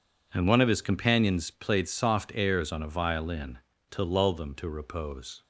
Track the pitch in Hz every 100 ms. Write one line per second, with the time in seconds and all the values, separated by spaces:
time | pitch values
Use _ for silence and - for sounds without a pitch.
0 | _ _ _ 98 90 117 127 101 - 95
1 | 117 117 107 90 78 _ - 101 85 -
2 | 117 107 - 113 98 92 76 80 78 85
3 | 85 82 80 82 71 62 _ _ _ -
4 | 90 95 98 85 76 71 85 76 69 85
5 | 76 67 62 -